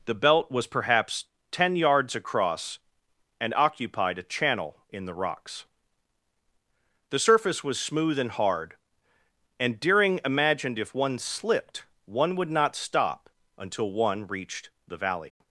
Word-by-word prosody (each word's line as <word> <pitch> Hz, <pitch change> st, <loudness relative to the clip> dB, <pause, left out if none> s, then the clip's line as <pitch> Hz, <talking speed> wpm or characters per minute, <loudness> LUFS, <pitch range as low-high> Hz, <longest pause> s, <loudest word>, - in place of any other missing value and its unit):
The 115 Hz, -, -3 dB
belt 150 Hz, +8 st, +5 dB
was 120 Hz, -2 st, -2 dB
perhaps -, -, +1 dB, 0.3 s
ten 180 Hz, +1 st, +2 dB
yards 140 Hz, -6 st, +3 dB
across -, -, -2 dB, 0.6 s
and -, -, -2 dB
occupied 125 Hz, -11 st, 0 dB
a 90 Hz, -, -9 dB
channel 90 Hz, -, -1 dB
in 95 Hz, -, -11 dB
the 90 Hz, -, -9 dB
rocks. 95 Hz, +2 st, -7 dB, 1.4 s
The 135 Hz, -, -1 dB
surface 220 Hz, -5 st, +5 dB
was 135 Hz, -5 st, -3 dB
smooth 155 Hz, 0 st, -1 dB
and 125 Hz, -4 st, -1 dB
hard, -, -, -1 dB, 0.8 s
and 120 Hz, -3 st, 0 dB
Deering 190 Hz, -, +4 dB
imagined 135 Hz, -3 st, +1 dB
if 110 Hz, -, -6 dB
one 135 Hz, -2 st, -1 dB
slipped 115 Hz, -, -3 dB, 0.2 s
one 150 Hz, -, 0 dB
would 185 Hz, -2 st, -2 dB
not 150 Hz, -2 st, +1 dB
stop -, -, -2 dB, 0.3 s
until 95 Hz, +1 st, -6 dB
one 105 Hz, -1 st, -1 dB
reached 95 Hz, -2 st, -8 dB, 0.2 s
the -, -, -12 dB
valley. -, -, -4 dB
135 Hz, 135 wpm, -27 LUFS, 110-155 Hz, 1.4 s, belt